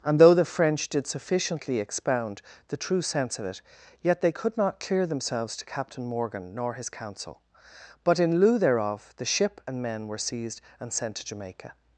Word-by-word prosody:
And 150 0 +2
though 165 +1 +13
the 175 -1 +5
French 155 -2 +1
did 145 -3 -1
sufficiently 145 -4 -2
expound 110 0 -2 0.3
the 145 - -5
true 185 +2 -1
sense 135 -7 -1
of - - -8
it, 95 0 -8 0.4
yet 175 0 +2
they 175 - +4
could 225 +8 -4
not 200 -3 +1
clear 190 -1 +1
themselves 125 -8 -3
to - - -8
Captain 135 -2 -7
Morgan 110 -6 -5
nor 120 0 -3
his 120 0 -7
council: 105 -3 -11 0.6
but 175 0 +5
in 170 -1 +3
lieu 215 +5 +7
thereof, 105 - +1
the 125 - -7
ship 205 - +1
and 130 -1 -6
men 110 -2 -5
were 105 0 -7
seized 115 -1 -5 0.2
and 120 -2 -9
sent 115 -4 -2
to - - -7
Jamaica. 100 -4 -11
130 Hz, 190 wpm, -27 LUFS, 115-170 Hz, 0.6 s, though